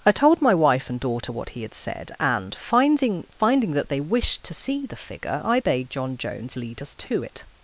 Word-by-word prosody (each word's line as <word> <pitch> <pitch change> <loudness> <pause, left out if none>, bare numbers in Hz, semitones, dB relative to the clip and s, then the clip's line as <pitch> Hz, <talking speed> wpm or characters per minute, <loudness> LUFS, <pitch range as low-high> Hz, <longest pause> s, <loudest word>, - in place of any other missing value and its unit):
I 210 - +7
told 300 +9 +5
my 255 -8 +6
wife 140 -6 +3
and 125 0 -4
daughter 120 -1 -3
what 120 - -7
he 120 - -10
had 110 - -9
said, - - -3
and 95 0 -1
finding 250 - +2
finding 220 - +3
that 145 +1 -2
they 140 -1 -1
wished 235 +12 0
to 170 - -6
see 275 - +5
the - - -11
figure, - - -7
I 235 +2 +3
bade 130 - 0
John 130 -1 -5
Jones 125 +3 -5
lead 120 -3 -8
us - - -2
to - - -3
it. - - -10
150 Hz, 220 wpm, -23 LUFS, -, -, I